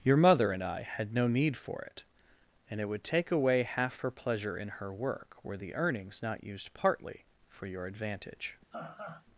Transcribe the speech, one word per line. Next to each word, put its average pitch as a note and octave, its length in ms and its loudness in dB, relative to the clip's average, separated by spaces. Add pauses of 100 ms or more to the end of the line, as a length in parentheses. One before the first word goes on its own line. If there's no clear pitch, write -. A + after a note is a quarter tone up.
Your C3+ 140 6
mother D3+ 340 8
and F#2 120 -2
I F2 200 -2 (140)
had A2 160 -4
no B2 160 4
need B2+ 280 4
for - 260 -8
it, - 220 -16 (680)
and G#2+ 100 -4
it G#2 80 -2
would G#2 160 -4
take E3+ 260 0
away C3 340 6
half B2+ 340 -2
her C3 120 -2
pleasure G#2+ 460 -2
in G#2 120 -6
her G2 240 -8
work, A#2 500 -6
were G2+ 140 -6
the F#2 180 -10
earnings A#2 480 -4
not A2 200 -4
used - 300 -10
partly - 540 -2 (240)
for - 160 -10
your F#2 200 -6
advantage." G#2 720 -8 (800)